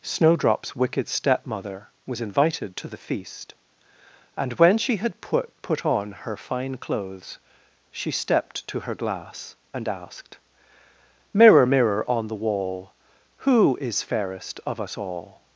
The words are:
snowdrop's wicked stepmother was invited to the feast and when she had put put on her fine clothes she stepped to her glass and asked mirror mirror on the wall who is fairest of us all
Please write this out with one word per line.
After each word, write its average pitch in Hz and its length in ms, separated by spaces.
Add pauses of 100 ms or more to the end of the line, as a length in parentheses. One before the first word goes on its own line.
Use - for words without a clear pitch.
snowdrop's 151 720
wicked 127 320
stepmother 104 800 (200)
was 117 140
invited 113 540
to - 120
the 104 100
feast - 560 (800)
and 131 180
when 175 260
she 233 160
had 196 260
put - 300 (100)
put - 240
on 104 280 (100)
her 110 120
fine 131 420
clothes 95 600 (540)
she - 200
stepped - 580
to 123 120
her 117 140
glass 101 640 (160)
and 117 160
asked - 480 (960)
mirror 190 340
mirror 123 460
on 113 180
the 110 60
wall 98 580 (460)
who 220 420
is 123 220
fairest 95 640
of 120 120
us 104 200
all 92 420 (140)